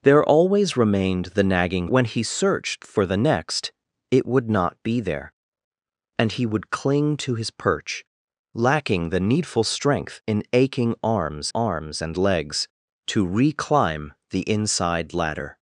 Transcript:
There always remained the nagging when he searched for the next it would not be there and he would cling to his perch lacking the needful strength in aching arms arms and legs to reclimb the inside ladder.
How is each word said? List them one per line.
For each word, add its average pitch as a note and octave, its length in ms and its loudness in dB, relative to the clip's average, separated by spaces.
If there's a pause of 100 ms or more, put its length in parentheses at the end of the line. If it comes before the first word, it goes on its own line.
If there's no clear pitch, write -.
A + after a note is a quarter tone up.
There C#3+ 200 6
always F#3 520 4
remained F#2+ 500 2 (100)
the G2+ 80 4
nagging F2+ 460 0
when B2+ 140 4
he A#2 180 -4
searched - 640 -4
for G2+ 220 0
the F#2 100 0
next A2 560 -2 (380)
it C3 160 4
would A#2+ 240 0
not F#2+ 340 0
be A#2 160 0
there D#2+ 320 -6 (840)
and A#2 140 2
he B2 140 -2
would G#2+ 240 -4
cling D3 480 0
to B2+ 160 -4
his A2+ 160 -6
perch - 540 -4 (500)
lacking A2+ 560 0
the F2+ 100 0
needful A#2 440 0
strength - 640 -2
in G#2+ 260 -2
aching B2 500 2
arms D#2 520 -2
arms D#2+ 480 -4
and E2 160 -6
legs F2 500 0 (400)
to G2+ 200 0
reclimb G2 840 0 (180)
the F#2+ 200 -2
inside F2 640 -2
ladder. D2+ 440 -4 (180)